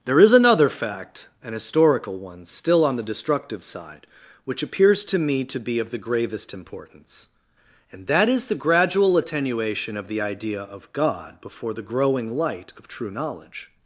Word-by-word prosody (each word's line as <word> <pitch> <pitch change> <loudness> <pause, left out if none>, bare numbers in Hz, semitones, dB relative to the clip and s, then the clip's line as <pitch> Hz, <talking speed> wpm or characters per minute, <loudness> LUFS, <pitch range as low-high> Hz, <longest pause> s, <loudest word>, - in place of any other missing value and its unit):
There 130 +4 +3
is 220 +3 +9
another 240 - +8
fact, - - -8 0.2
an 115 - -10
historical 115 -1 +2
one, 90 -2 -15
still 165 - +2
on 140 -4 +1
the 115 - -5
destructive 110 -1 -4
side, - - -8 0.4
which - - -3
appears 200 +1 +4
to 190 -2 +1
me 140 -4 -1
to 130 +1 -4
be 120 0 -4
of 115 -1 -4
the 120 - -6
gravest 115 -1 -4
importance, 90 -3 -11 0.6
and 95 0 -18
that 175 +9 +4
is 255 0 +2
the 215 - -2
gradual 180 +4 +3
attenuation 120 -10 -2
of 100 -2 -8
the 110 +1 -5
idea 105 0 -5
of 100 -1 -17
God - - -3
before 115 -2 -9
the 115 - -9
growing 125 0 -1
light 155 - -4
of - - -21
true - - -8
knowledge. - - -9
125 Hz, 175 wpm, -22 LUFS, 110-165 Hz, 0.6 s, is